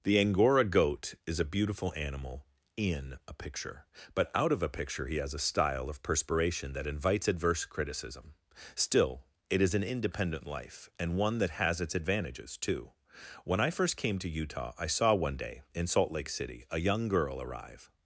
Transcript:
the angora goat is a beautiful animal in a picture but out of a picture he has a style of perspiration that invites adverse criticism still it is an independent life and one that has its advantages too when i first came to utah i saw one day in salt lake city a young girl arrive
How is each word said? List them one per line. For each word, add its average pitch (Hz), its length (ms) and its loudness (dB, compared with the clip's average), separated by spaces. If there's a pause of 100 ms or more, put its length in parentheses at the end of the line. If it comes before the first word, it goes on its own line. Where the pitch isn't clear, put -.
the 101 140 6
angora 104 460 6
goat 87 500 2 (140)
is 80 120 -4
a - 60 2
beautiful 92 500 -2
animal 69 480 -6 (320)
in 71 520 -2
a - 80 -14
picture - 500 -10 (300)
but - 180 0
out 143 180 2
of 101 120 2
a 76 60 0
picture - 360 -6
he 76 120 -2
has 73 180 -4
a 73 120 -2
style 69 440 0
of 73 100 -10
perspiration 82 720 0
that 67 140 -4
invites 82 400 2
adverse 85 380 2
criticism 71 680 -8 (400)
still 71 520 2 (260)
it 95 100 4
is 95 140 6
an 101 80 2
independent 98 640 -2
life 67 500 -10
and 85 220 0
one 107 180 2
that 98 240 0
has 85 180 2
its 87 140 -2
advantages 87 640 -2
too - 360 -4 (500)
when 92 160 0
i 123 100 4
first 180 260 0
came 104 220 -2
to 92 120 -4
utah 71 500 -4
i 82 80 -2
saw 110 260 4
one 76 240 2
day 58 240 -8 (140)
in 85 100 0
salt 90 260 4
lake 78 180 -4
city 62 420 -8
a 82 80 -2
young 101 280 2
girl 73 320 2
arrive 60 520 -10 (140)